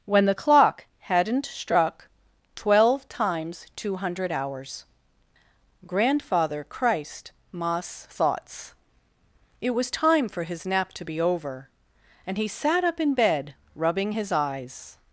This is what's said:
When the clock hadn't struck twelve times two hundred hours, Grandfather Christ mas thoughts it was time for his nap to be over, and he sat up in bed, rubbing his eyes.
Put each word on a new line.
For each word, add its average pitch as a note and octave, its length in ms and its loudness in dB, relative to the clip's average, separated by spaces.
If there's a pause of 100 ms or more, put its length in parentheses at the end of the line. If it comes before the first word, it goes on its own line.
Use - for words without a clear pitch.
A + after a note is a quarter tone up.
When G3+ 200 6
the G3 100 4
clock C#4+ 520 6 (120)
hadn't G#3 460 0
struck - 640 -2 (460)
twelve A3+ 520 4
times E3+ 580 -4 (100)
two G3 220 -4
hundred F3+ 340 -4
hours, C#3 540 -8 (1000)
Grandfather F3+ 800 0
Christ - 680 -4 (200)
mas E3+ 580 -6
thoughts - 640 -4 (880)
it A#3+ 140 -2
was B3 160 -2
time D#4 360 2
for F3 160 -6
his E3 220 -8
nap F#3+ 280 -2
to - 120 -12
be D#3+ 160 -4
over, D3+ 480 -2 (560)
and F#3 120 -4
he A3 100 -2
sat F4 360 0
up E4+ 160 -2
in D4 140 2
bed, D#3 400 2 (220)
rubbing E3+ 380 -2
his G#3 200 -4
eyes. C#3 680 -4 (140)